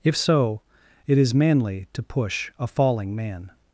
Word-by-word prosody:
If 160 -1 +2
so, 125 -10 +2 0.5
it 140 -1 +4
is 130 -3 +4
manly 130 -11 +2
to 130 - -7
push 115 -4 -4
a 120 - -4
falling 115 -6 0
man." 100 -4 -8
120 Hz, 160 wpm, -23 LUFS, 105-140 Hz, 0.5 s, it